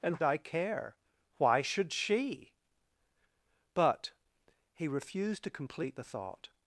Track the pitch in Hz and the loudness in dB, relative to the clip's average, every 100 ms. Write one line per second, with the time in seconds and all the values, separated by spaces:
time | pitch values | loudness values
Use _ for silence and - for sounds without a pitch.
0 | 175 165 151 147 - 160 190 165 - - | -2 2 2 0 -2 -4 -2 -4 -8 -14
1 | _ _ _ _ 131 123 135 - 180 - | _ _ _ _ 6 6 4 -2 -2 -2
2 | - 214 277 - - _ _ _ _ _ | 2 2 0 -6 -14 _ _ _ _ _
3 | _ _ _ _ _ _ _ - 156 110 | _ _ _ _ _ _ _ 4 4 4
4 | - _ _ _ _ _ _ _ 160 139 | -6 _ _ _ _ _ _ _ -2 -2
5 | - 185 208 208 190 - 135 - 135 - | -4 -4 -2 -4 -8 -8 -10 -6 -6 -6
6 | 123 113 95 92 - _ | -10 -8 -8 -10 -18 _